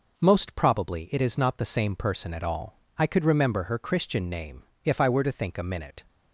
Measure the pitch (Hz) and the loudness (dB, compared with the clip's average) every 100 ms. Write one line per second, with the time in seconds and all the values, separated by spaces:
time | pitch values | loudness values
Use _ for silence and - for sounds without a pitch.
0 | _ _ 175 202 - - 143 110 92 85 | _ _ 4 4 2 2 2 2 -2 -6
1 | 85 139 127 - 127 - 110 - 107 92 | -4 -2 0 2 -2 0 -2 0 -2 -2
2 | 107 92 - 82 85 80 - _ _ - | -2 -2 -4 -4 -4 -4 -8 _ _ -4
3 | 160 185 156 151 135 101 90 117 - 180 | 0 2 4 4 4 0 -2 -6 -2 -4
4 | - 113 87 87 76 65 _ _ - - | -2 -4 -4 -6 -8 -14 _ _ -2 2
5 | 135 131 139 - 98 - 87 90 73 - | 2 4 0 -4 -6 -6 -6 -6 -8 -18
6 | _ _ _ | _ _ _